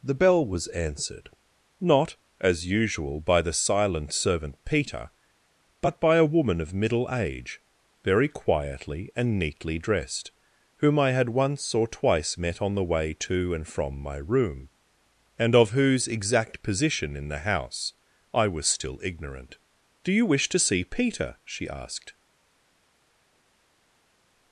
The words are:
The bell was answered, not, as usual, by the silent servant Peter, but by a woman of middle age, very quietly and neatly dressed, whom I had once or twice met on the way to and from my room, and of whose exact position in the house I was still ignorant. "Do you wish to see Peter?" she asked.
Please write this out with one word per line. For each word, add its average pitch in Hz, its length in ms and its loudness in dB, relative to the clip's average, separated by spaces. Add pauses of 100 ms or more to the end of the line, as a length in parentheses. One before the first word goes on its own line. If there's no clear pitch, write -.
The 135 120 -2
bell 180 300 6
was 92 240 -4
answered, 76 600 -6 (500)
not, 160 360 4 (240)
as 87 260 0
usual, 90 560 -2
by 85 220 4
the 82 100 -2
silent 95 600 0
servant 78 520 -2
Peter, 143 460 -4 (680)
but - 220 -2
by 165 160 6
a 165 80 8
woman 147 340 2
of 82 140 -4
middle 113 400 0
age, 69 480 -4 (420)
very 104 240 4
quietly 73 880 -4
and 120 220 0
neatly 82 400 -2
dressed, - 540 -4 (460)
whom 151 200 2
I 139 140 2
had 127 180 2
once 135 460 -2
or 113 120 4
twice 87 480 0
met 87 260 -4
on 101 120 0
the 98 100 0
way 80 300 0
to 90 400 -2
and 78 140 -6
from 69 320 -4
my 71 180 -8
room, 76 520 -2 (680)
and 117 160 2
of 117 180 8
whose 131 360 2
exact 113 560 -2
position 98 520 -2
in 71 120 -8
the 73 120 -6
house 78 540 -4 (400)
I 110 140 4
was 80 180 -4
still - 380 -2
ignorant. 73 560 -10 (440)
"Do 180 80 0
you 220 140 4
wish 143 240 2
to - 80 -2
see 92 260 2
Peter?" 87 640 -4
she - 240 -10
asked. - 460 -12 (2250)